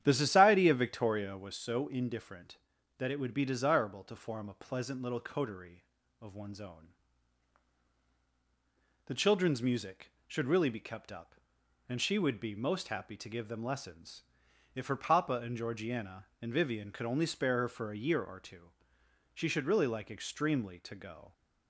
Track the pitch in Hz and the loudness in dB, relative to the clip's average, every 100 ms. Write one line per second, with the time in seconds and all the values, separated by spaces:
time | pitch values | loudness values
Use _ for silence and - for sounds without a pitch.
0 | - 131 143 196 202 196 180 127 123 - | 4 4 6 10 10 10 6 6 2 2
1 | 117 107 98 98 98 - - 120 147 131 | 0 2 -2 -6 -10 -10 -4 -2 -2 -2
2 | 123 110 - 90 87 - _ _ _ _ | -2 -4 -10 -18 -18 -20 _ _ _ _
3 | 131 143 127 110 135 127 139 156 107 101 | -4 -2 -2 -2 -2 2 4 4 2 -6
4 | - 113 - 110 104 95 - 127 120 131 | -14 -12 -8 -8 -8 -12 -6 -6 -4 -6
5 | 123 120 - - 131 95 90 87 _ _ | -4 -4 -4 -4 -4 -6 -14 -20 _ _
6 | _ _ 110 98 101 98 101 80 82 _ | _ _ -16 -12 -12 -10 -12 -14 -20 _
7 | _ _ _ _ _ _ _ _ _ _ | _ _ _ _ _ _ _ _ _ _
8 | _ _ _ _ _ _ _ _ _ _ | _ _ _ _ _ _ _ _ _ _
9 | - 131 202 202 180 127 127 120 95 95 | -8 2 4 6 4 4 2 0 -4 -14
10 | - _ _ - 131 180 147 110 - 110 | -20 _ _ -4 2 4 2 0 -8 -12
11 | - 92 85 _ _ _ _ _ - 123 | -10 -14 -14 _ _ _ _ _ -8 -4
12 | - 208 160 107 113 104 135 180 - 101 | 0 2 2 0 -6 -2 -2 -2 -4 -6
13 | - 104 110 117 107 113 117 135 - 82 | -6 -12 -8 -8 -6 -6 -4 -6 -8 -16
14 | - - _ _ _ _ _ 131 123 131 | -20 -20 _ _ _ _ _ -10 -4 -4
15 | - 170 - 123 120 120 117 110 110 123 | 4 4 4 -4 -2 -4 -4 -4 -4 -4
16 | 98 95 - _ 117 131 151 110 101 - | -6 -14 -18 _ -4 -2 0 -2 -6 -6
17 | 117 135 160 - 131 123 120 - 110 104 | -2 0 -2 0 2 2 0 -4 -6 -4
18 | 135 156 98 92 - 90 87 _ _ _ | 0 0 -2 -12 -16 -20 -20 _ _ _
19 | _ _ _ - 160 160 135 208 135 110 | _ _ _ -4 -2 0 2 2 2 0
20 | 104 104 - - 151 147 98 90 - 101 | -6 -10 -10 -2 2 2 0 -10 -14 -12
21 | 95 78 - _ _ _ | -12 -16 -18 _ _ _